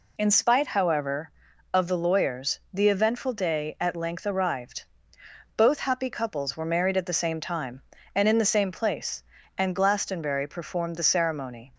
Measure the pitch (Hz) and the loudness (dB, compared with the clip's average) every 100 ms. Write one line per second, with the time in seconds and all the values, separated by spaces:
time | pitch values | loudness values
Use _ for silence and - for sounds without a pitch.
0 | _ - 208 - - 247 294 208 180 151 | _ 0 2 4 4 4 4 0 2 2
1 | 139 143 165 _ - _ _ 185 175 180 | 0 -4 -6 _ -20 _ _ 0 2 0
2 | 170 196 151 123 139 - _ 185 208 196 | 2 4 2 -2 -6 -8 _ 2 2 4
3 | 220 240 262 220 180 156 151 - 180 170 | 2 0 -4 -2 0 0 -4 -2 -2 -2
4 | 165 170 208 190 180 135 123 - - _ | -4 -4 -4 0 0 -2 -6 -14 -16 _
5 | _ _ - - - - 226 294 - 254 | _ _ -20 -20 -10 4 4 4 -2 -2
6 | 262 - 220 147 139 - 160 170 185 190 | -2 -4 -4 -2 -6 -6 -2 0 2 0
7 | 180 - 165 160 - 170 131 131 _ - | -2 -2 -2 -4 -4 -4 -4 -10 _ -20
8 | - - 208 226 208 214 190 - 220 156 | -6 0 2 4 2 2 0 -2 -2 -2
9 | - - _ - - - 190 180 190 208 | -6 -10 _ -20 -14 -4 -2 2 2 2
10 | - 180 151 139 143 - 160 180 170 165 | -2 -4 -2 -2 -4 -8 -6 -4 -4 -2
11 | 160 180 165 151 131 120 117 | 0 2 0 -2 -8 -10 -16